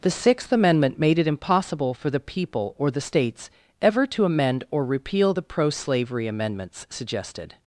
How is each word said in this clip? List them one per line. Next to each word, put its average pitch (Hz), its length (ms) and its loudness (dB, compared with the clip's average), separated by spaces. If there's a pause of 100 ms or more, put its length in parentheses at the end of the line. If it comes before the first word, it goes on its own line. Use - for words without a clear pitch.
The 190 80 0
sixth - 420 0
amendment 165 460 4
made 160 220 4
it 160 80 2
impossible 151 640 -2
for 127 180 -6
the 135 120 -2
people 123 580 -6
or 143 100 2
the 139 120 -2
States 131 500 -2 (320)
ever 220 280 4
to 208 180 2
amend 135 440 0
or 147 140 0
repeal 190 480 0
the 180 120 -2
pro 151 280 0
slavery 123 560 -2
amendments 107 640 -4
suggested. - 680 -8 (180)